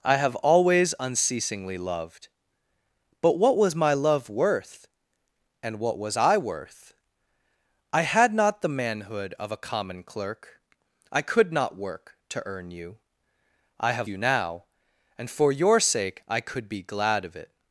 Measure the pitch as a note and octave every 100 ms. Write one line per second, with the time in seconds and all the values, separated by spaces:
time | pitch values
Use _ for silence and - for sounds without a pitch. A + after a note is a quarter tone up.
0 | - C#3 C#3+ A#2+ C#3+ F3 F3+ F3+ F3+ -
1 | C3 B2 - A#2+ - G2+ F#2+ F#2 F2+ F2
2 | E2 - - _ _ _ _ _ _ _
3 | _ _ E3+ D#3 A#3+ A3+ G3+ D#3+ D3+ C#3
4 | D3+ D3 A#2+ G#2+ F#3 C3 - - - _
5 | _ _ _ _ _ _ A#2 A2 A#2 G2
6 | G#2+ A2 C3 G#3 A#2+ D#2+ - - - _
7 | _ _ _ _ _ _ _ _ _ D#3
8 | D#3+ G#3+ A#3+ G#3+ G#3 G#3 E3 C3+ A#2+ G#2+
9 | G2+ G#2+ G2 - G#2 G#2+ - A2+ F#2+ F2+
10 | - A2 G2 A2+ - _ _ _ _ _
11 | _ C#3+ - A#3 F#3+ D#3+ B2+ F#2 G2 D#2+
12 | - _ _ - - F#2+ F2+ F2 E2+ A2
13 | _ _ _ _ _ _ _ _ A2+ A#2+
14 | G#2+ F#2+ A#2+ C3 F2 F2 _ _ _ _
15 | _ - A#2+ - D3 C#3 F3+ A3+ - A#2
16 | F#2+ - - A2+ - C3 G#2 G#2 F2 G#2
17 | G#2+ G#2+ F2+ E2+ - _ _